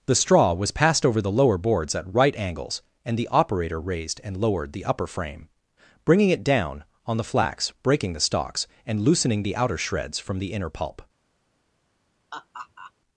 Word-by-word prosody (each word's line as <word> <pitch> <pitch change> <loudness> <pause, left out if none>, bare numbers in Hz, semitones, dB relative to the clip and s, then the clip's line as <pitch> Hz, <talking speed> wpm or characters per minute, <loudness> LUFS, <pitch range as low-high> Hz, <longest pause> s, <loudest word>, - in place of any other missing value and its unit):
The - - +3
straw 85 - +6
was 100 +4 -2
passed 155 +2 +4
over 115 -6 +3
the 100 -2 -3
lower 115 -3 +4
boards 85 -7 0
at 90 0 -7
right 130 +5 +4
angles, 95 -7 -6 0.2
and 115 -1 -3
the 120 - -2
operator 90 - +1
raised 80 -2 -5
and 100 -3 -9
lowered 95 -9 -2
the - - -9
upper - - -2
frame, - - -9 0.6
bringing 190 +5 +6
it 165 - 0
down 85 - 0 0.2
on 115 -1 -2
the 115 - -4
flax, - - 0
breaking 130 -9 +1
the 75 - -11
stalks, - - 0 0.2
and 105 -2 -3
loosening 130 - +3
the 100 -3 -4
outer 125 0 -1
shreds - - -3
from 100 -2 -6
the 95 +2 -6
inner 100 -3 -5
pulp. - - -9
105 Hz, 175 wpm, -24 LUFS, 90-130 Hz, 0.6 s, straw